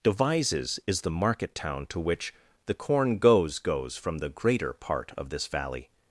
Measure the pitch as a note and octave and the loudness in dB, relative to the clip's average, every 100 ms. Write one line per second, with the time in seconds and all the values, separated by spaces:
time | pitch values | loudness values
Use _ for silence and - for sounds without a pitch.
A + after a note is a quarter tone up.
0 | A2+ G2+ C3+ E3 C#3 D2+ B1 - - F#2+ | 4 4 2 2 0 -2 -4 -6 -2 -2
1 | F2+ E2+ G#2 A2+ - - D#2+ C#2 C#2+ F2+ | -2 0 0 0 -6 -6 -6 -6 -6 -4
2 | E2 E2+ - - _ _ - G#2 - C#3+ | -2 -2 -4 -14 _ _ -6 -6 0 2
3 | C3 G#2+ A#2+ A2 D#2+ - F2+ C#2+ C2 - | 2 6 8 8 4 -2 -2 -2 -4 -6
4 | F2 D#2 D2+ - A2+ B2 C2 - - C#2+ | -6 -4 -6 0 0 2 -2 -6 -4 -4
5 | - - C#2 C#2+ - C#2+ C2+ B1+ - _ | -4 -10 -8 -6 -4 -4 -4 -6 -12 _
6 | _ | _